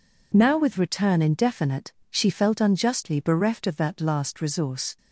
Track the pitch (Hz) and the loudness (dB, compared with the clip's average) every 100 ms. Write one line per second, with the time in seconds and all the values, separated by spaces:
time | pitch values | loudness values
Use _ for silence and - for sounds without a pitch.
0 | _ _ _ 202 240 311 294 185 175 - | _ _ _ 4 6 4 0 0 -4 0
1 | 202 175 156 151 240 - 143 135 - _ | 2 2 2 2 0 0 -4 -4 -8 _
2 | _ - 208 - 208 220 151 101 233 254 | _ -2 -2 0 0 2 0 2 0 -2
3 | - 147 165 165 208 226 - 156 151 - | -4 -2 0 0 0 -2 -6 -2 -4 -2
4 | 156 151 139 - 151 160 143 135 - - | -2 -2 -4 -6 -6 -4 -4 -4 -10 -12
5 | _ | _